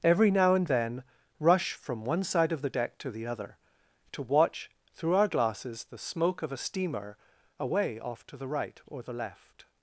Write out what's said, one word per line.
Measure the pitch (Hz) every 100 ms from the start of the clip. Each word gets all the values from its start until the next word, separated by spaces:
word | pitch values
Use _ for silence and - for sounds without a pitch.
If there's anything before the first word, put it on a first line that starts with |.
Every | 170 175 214
now | 196 185
and | 185 175
then | 123 113 123 - _ _ _
rush | 160 180 -
from | - - 113
one | 110 170
side | 185 170 165
of | 151
the | 139
deck | 131 120 _
to | 139
the | 110
other, | 113 117 101 - _ _ _ _ _
to | -
watch | 117 143 165 - - _ _
through | - 165
our | 185 208
glasses | 147 117 107 127 113 -
the | 117
smoke | - 160 170 180
of | 147
a | 131
steamer | - 185 180 117 101 104 _ _ _ _
away | 131 180 170 110
off | 123 120 -
to | -
the | 131
right | 147 104 - -
or | 139
the | 120
left. | 120 110 101 _ _ - _